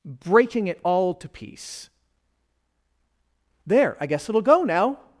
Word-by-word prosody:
breaking 210 - 0
it 175 - -7
all 180 0 0
to 165 -4 -18
piece! - - -16 1.8
"There, - - +2
I 145 - -5
guess 150 +3 -5
it'll 220 0 0
go 315 +6 +5
now!" 255 - -1
185 Hz, 125 wpm, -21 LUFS, 170-230 Hz, 1.8 s, go